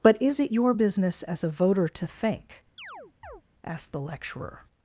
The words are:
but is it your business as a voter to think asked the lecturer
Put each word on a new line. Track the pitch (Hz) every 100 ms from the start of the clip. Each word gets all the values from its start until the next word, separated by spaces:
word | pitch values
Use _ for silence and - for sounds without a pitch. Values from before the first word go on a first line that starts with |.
but | 220 220
is | 262 285
it | 285
your | 220 247
business | 226 214 190 185 -
as | - 175
a | 165
voter | 151 185 196 160
to | - 165
think | - 220 - - - _ - 784 762 453 _ 762 415 _ _
asked | - 165 -
the | 147
lecturer | 143 147 - - - - - _